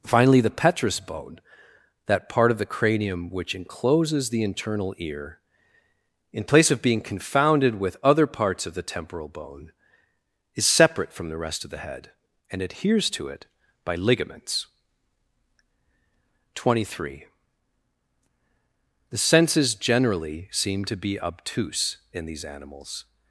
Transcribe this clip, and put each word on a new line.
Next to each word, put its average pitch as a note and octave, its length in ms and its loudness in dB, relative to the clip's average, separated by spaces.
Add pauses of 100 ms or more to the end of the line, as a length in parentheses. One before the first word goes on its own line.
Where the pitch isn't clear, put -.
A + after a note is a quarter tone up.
Finally, B2+ 380 8
the A2 80 2
petrous D3 500 0
bone, D#2 400 -12 (680)
that G2 220 0
part A#2 220 4
of A2+ 60 0
the G#2 80 -2
cranium G#2 640 0
which F#2 260 -6
encloses D3 760 0
the A2+ 140 0
internal G2+ 540 -4
ear, D2 420 -10 (960)
in A2 100 -6
place D#3 280 6
of B2+ 100 0
being A2+ 200 2
confounded C3+ 800 2
with F#2+ 240 -4
other D3 220 6
parts G2+ 400 -2
of E2 80 -8
the F2 100 -6
temporal E2 440 -10
bone, D2 440 -14 (840)
is A2 100 -2
separate - 480 2
from E2 160 -8
the D#2+ 80 -8
rest D#2+ 260 -8
of D2 80 -14
the D2+ 60 -10
head, C2+ 340 -12 (380)
and F#2 120 -6
adheres G3 500 0
to - 160 -8
it C#2 180 -14 (400)
by F2 100 -2
ligaments - 720 -2 (1900)
twenty A2+ 360 0
three. C#2+ 360 -10 (1800)
The A#2+ 80 -8
senses D#3+ 560 4
generally F#2+ 800 0
seem G2 340 -2
to G#2 120 -6
be G2 220 -4
obtuse - 760 -6 (140)
in E2 140 -8
these D#2+ 180 -10
animals. C#2+ 640 -14 (240)